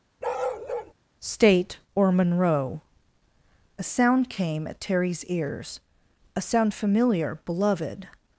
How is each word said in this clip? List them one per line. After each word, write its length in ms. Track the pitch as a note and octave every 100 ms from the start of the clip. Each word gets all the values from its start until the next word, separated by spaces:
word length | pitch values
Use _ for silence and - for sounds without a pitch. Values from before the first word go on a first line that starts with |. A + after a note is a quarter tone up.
| _ _ A#4+ - B4 - - A#4+ - _ _ _
State 580 | - - A3 F3+ F3+ - _
or 180 | - F#3+
Monroe. 680 | F#3 F3 F3 F3+ D3+ C3 D#3 _ _ _ _ _ _ _ _ _ -
A 60 |
sound 460 | - - B3 C4 B3
came 360 | - E3+ D#3 D#3
at 140 | -
Terry's 440 | - F#3 F3+ F3 -
ears. 540 | F3 C#3+ - - - _ _ _ _ _
A 60 | -
sound 320 | - A#3 A3
familiar, 640 | - G3+ G3+ B3 F#3 C#3+ D3+
beloved. 640 | - E3+ G#3 F3 D#3 A2 F#3 - _